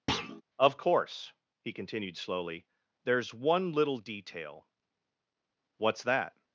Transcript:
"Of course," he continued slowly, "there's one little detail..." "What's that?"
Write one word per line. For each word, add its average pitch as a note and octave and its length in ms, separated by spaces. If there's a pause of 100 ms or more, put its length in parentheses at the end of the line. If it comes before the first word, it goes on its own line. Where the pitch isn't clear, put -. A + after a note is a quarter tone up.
(580)
"Of C3+ 180
course," - 560 (300)
he A#2 100
continued G2 460
slowly, E2+ 480 (380)
"there's B2 280
one E3 400
little D3 240
detail..." F#2 720 (1080)
"What's A2 260
that?" B2 340 (180)